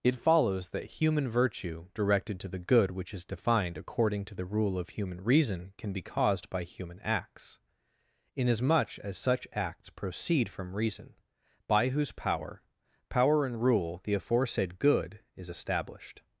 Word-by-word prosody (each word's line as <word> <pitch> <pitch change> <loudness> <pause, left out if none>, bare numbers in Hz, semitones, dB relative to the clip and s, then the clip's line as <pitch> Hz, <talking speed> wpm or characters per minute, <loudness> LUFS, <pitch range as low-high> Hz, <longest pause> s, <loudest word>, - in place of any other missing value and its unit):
It 125 +1 +4
follows 110 - +3
that - - -7
human 155 -4 +2
virtue 100 -9 0
directed 100 -1 +1
to 95 - -7
the 90 -1 -7
good 115 -5 +6
which 95 +2 -7
is 95 -3 -7
defined 95 -2 0
according 105 +4 -1
to 105 - -12
the 90 -1 -5
rule 105 -1 0
of 90 -1 -4
human 95 -3 -6
reason 100 - +2
can 100 -3 -5
be 95 - -4
caused 95 0 0
by 95 -1 -3
human 85 0 -11
acts: - - -4 0.8
inasmuch 130 +5 +2
as 100 -2 -7
such 125 +6 0
acts 100 -5 -4
proceed 120 - 0
from 95 0 -9
reason, 110 0 -3 0.5
by 110 +4 +4
whose 145 -1 0
power - - -4 0.5
power 145 +4 +4
and 120 -3 -5
rule 95 -9 +2
the 105 - +1
aforesaid 100 -5 0
good 105 - +3 0.2
is 90 -2 -10
established. 85 - -5
105 Hz, 155 wpm, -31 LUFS, 90-125 Hz, 0.8 s, good